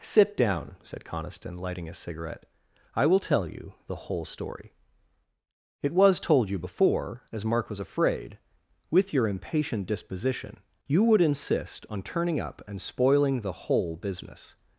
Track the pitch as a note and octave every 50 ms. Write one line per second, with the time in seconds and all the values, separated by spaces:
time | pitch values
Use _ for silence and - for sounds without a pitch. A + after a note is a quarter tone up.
0 | - - - A3 G3+ G3+ - - B2 G#2 F#2 E2 C2+ - - - - - - -
1 | - - - E2 D#2+ D#2+ - - - F2 F2 F2 F2+ F2+ F2+ F2+ E2+ D#2+ F2+ -
2 | - F2 E2 D#2 E2 D#2+ - - - _ _ _ _ _ _ _ _ _ _ A2
3 | B2+ D#3 F3+ G3 - - D3 A2 F2+ D#2+ D#2 - - G2 - _ _ - F#2 F2
4 | - - G2 E2+ D#2+ - - - F#2 D#2 - - - - _ _ _ _ _ _
5 | _ _ _ _ _ _ _ _ _ _ _ _ _ _ _ _ - C#3+ E3 F3+
6 | G3 G3 F#3 - - - D#3+ C3+ A2 F#2+ G2 F2+ D#2 - - - F#3+ F3 G#2+ D#2
7 | C#2+ D2+ G2 - _ _ - G#2+ G2 A2 A#2 A#2 A2+ - G#2 F#2 G2 - - E3
8 | E3+ C3 F2 C2 A#1 A1+ G#2 _ _ _ _ _ _ _ _ _ _ _ D#3+ F3+
9 | F#3+ - - C3+ A#2 G#2 G2 F#2 - - - D#3 D3 - - G#2 F#2+ - G#2+ -
10 | - _ F#2+ F2+ G#2 C3 B2+ - - - - - _ _ _ _ _ - C3+ F3+
11 | A3+ A#3 A3 G3+ F3 D#3 C#3+ - - - A#2 E2+ D#2 - - - - - G#2+ G2
12 | F#2 - - E3+ E3+ F3 E3 A#2+ E2 C#2 - - - - G2+ F#2+ - - - -
13 | B2 C3+ C#3 C#3+ C#3+ C#3 C3+ B2 G2+ G2 F2+ - - - C#3 A#2 F#2+ E2 E2 E2
14 | - G2+ F#2 - - - - - - - - _ _ _ _